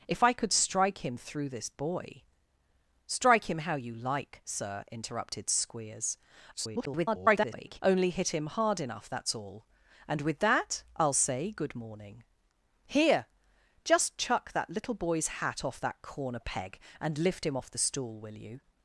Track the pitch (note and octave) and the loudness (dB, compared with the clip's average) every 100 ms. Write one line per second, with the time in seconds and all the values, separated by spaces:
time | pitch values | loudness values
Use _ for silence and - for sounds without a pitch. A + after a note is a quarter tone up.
0 | - E3+ A#3+ B3 G#3 - - F#3+ F#3+ - | -4 4 4 4 2 2 2 4 2 0
1 | C#3+ A#2+ - D3 C#3+ A#2+ - - D3 F3+ | -6 -6 -8 -6 -4 -6 -10 -6 -4 -4
2 | - A2+ _ _ _ _ _ _ _ _ | -8 -16 _ _ _ _ _ _ _ _
3 | - - B3+ A#3 - E3 D#3 D3 A#2+ A#2 | -8 2 6 6 4 -4 -2 -2 -4 -6
4 | B2+ C#3 - - - - G#2 G2+ - A2+ | -2 -2 -4 -16 -10 -6 -4 -6 -8 -10
5 | - A#2 - - - - - A#2 A2 A2 | -6 -6 -6 -6 0 0 0 -6 -12 -6
6 | A#2 - _ - - - A2+ A2 D3+ C3+ | -6 -6 _ -20 -16 -10 -6 -4 -2 0
7 | F3 A3 A3+ G3+ - - - - G3 F#3 | 0 4 4 6 4 -2 -12 2 4 6
8 | F#3 E3 F3+ D#3+ D3+ - A3 G3 C3 G#2 | 4 2 0 -2 -2 0 2 2 -2 -6
9 | - B2+ - A#2 G2+ G2+ _ _ _ - | -8 -6 -4 -6 -8 -14 _ _ _ -20
10 | - D3+ D3 D3+ G#3 C4+ G#4 - - - | -4 0 0 2 4 4 2 -6 -8 2
11 | D3+ C3 - B2+ F#3+ G#3+ D3 B2 A2+ G#2+ | 4 4 2 0 -4 -4 -6 -4 -10 -12
12 | G#2 A2+ - _ _ _ _ _ _ C#4 | -14 -16 -20 _ _ _ _ _ _ 4
13 | D#4 E3 - _ _ _ _ _ - E4 | 6 4 2 _ _ _ _ _ 4 4
14 | - - - A#3+ - D#3+ - F3 - G#3 | 4 -2 0 0 0 -4 -2 -4 -4 -2
15 | E3+ E3 - - D3 - C#3 - C3 - | 0 0 -2 -2 -4 -2 -6 -2 -6 -6
16 | - - C3 A#2+ - - F#2+ - - - | -12 -6 -4 -4 -4 -4 -6 -12 -20 -6
17 | D3+ D3 F3+ - D#3+ C3+ - A#2 - C#3+ | -4 2 0 2 -2 -4 -6 -2 -2 -2
18 | B2 A2 G#2+ G#2+ G#2+ B2+ _ _ | -6 -8 -12 -12 -12 -14 _ _